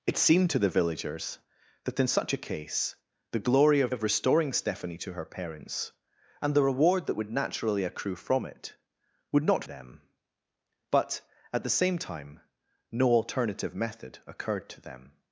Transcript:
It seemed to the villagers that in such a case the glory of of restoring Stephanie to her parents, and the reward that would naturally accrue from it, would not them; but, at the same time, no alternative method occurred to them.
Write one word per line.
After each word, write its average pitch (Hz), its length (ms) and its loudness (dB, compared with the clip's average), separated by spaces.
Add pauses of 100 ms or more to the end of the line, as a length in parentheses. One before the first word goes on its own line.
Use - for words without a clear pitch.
It 165 100 0
seemed 175 320 6
to 135 100 2
the 101 100 4
villagers 80 680 -2 (460)
that - 160 -2
in 131 80 2
such - 260 0
a 135 100 -4
case - 520 -6 (360)
the 113 80 -2
glory 143 420 4
of 127 120 0
of 113 120 -4
restoring 135 520 2
Stephanie 90 440 -4
to 92 160 -8
her 85 120 -6
parents, - 680 -8 (500)
and 147 140 0
the 143 80 6
reward 147 420 4
that 127 100 -2
would 104 140 -4
naturally 110 540 -2
accrue 92 320 -4
from 131 300 -2
it, - 300 -12 (560)
would 143 120 4
not 180 200 2
them; - 380 -14 (920)
but, - 300 0 (320)
at 120 100 -2
the 123 60 -2
same 180 280 0
time, 76 440 -8 (500)
no 123 160 2
alternative 113 640 2
method 104 540 -6
occurred - 420 -6
to - 120 -16
them. 65 320 -16 (200)